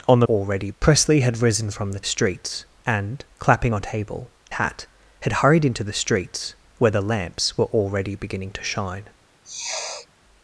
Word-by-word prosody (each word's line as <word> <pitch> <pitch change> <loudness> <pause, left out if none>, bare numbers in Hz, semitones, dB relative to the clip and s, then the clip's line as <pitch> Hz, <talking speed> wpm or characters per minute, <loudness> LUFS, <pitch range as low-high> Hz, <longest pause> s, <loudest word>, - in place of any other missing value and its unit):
On 125 -1 +8
the 120 - +6
already, 100 -3 +1
Presley 155 -1 +6
had 125 -2 0
risen 110 -2 +2
from 100 -1 -6
the 100 - -8
streets - - -2 0.2
and, 105 +6 -2
clapping 120 -5 +3
on 105 -2 -2
table 110 +4 -7 0.2
hat, - - -3 0.4
had - - -1
hurried 155 +3 +6
into 120 -4 0
the 105 0 -7
streets, - - -2 0.2
where 115 - +5
the 105 -1 +1
lamps 100 -4 -1
were - - +2
already 100 -2 -1
beginning 100 -2 -8
to - - -10
shine. 100 -1 -5
105 Hz, 155 wpm, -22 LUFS, 100-120 Hz, 0.4 s, On